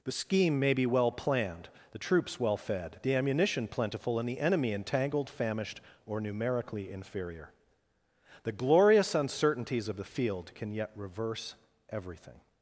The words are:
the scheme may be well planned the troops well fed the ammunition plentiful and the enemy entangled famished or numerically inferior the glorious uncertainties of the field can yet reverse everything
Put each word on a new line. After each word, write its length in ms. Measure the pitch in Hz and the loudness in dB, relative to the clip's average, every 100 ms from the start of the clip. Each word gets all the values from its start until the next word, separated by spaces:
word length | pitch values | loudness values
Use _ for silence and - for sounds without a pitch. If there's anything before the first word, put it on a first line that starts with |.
the 80 | - | -6
scheme 480 | - - 190 180 139 | -6 0 2 4 4
may 140 | 139 | 2
be 140 | 131 127 | 4 4
well 260 | 127 120 | 4 2
planned 560 | - - 135 101 85 85 - - | 0 0 0 0 -6 -16 -20 -18
the 60 | - | -12
troops 420 | - 180 - - | 2 2 2 -2
well 160 | 117 104 | 0 0
fed 440 | - 98 82 - | 0 -4 -4 -4
the 120 | 135 131 | 0 2
ammunition 520 | 135 139 196 - 110 | 2 2 0 0 -4
plentiful 500 | - 107 104 - 117 | -2 -2 -2 -2 -2
and 100 | 120 | -2
the 120 | 135 | -2
enemy 320 | 151 185 123 | 0 2 0
entangled 580 | 101 98 131 143 147 135 | -2 -2 -2 0 -2 -4
famished 520 | - 113 110 104 - - - - | -4 -2 -2 -6 -10 -18 -20 -8
or 160 | 107 | -4
numerically 680 | 107 104 117 123 117 104 95 | -4 -2 -2 -2 -4 -8 -8
inferior 600 | 95 92 101 87 82 78 _ _ _ _ _ _ _ _ - | -10 -8 -6 -6 -10 -16 _ _ _ _ _ _ _ _ -8
the 100 | - | -8
glorious 600 | 101 127 165 208 214 190 | -4 4 8 8 8 6
uncertainties 760 | 160 139 - 151 123 117 120 104 | 0 0 2 2 2 -2 -2 -2
of 80 | 101 | -6
the 80 | 95 | -6
field 480 | - 120 92 85 - | -2 -2 -2 -8 -10
can 160 | 107 | -6
yet 200 | 107 107 104 | -4 -6 -8
reverse 600 | 98 92 113 110 - - _ _ - | -10 -4 -4 -4 -10 -16 _ _ -10
everything 500 | 110 90 85 - 62 _ _ | -8 -8 -14 -18 -20 _ _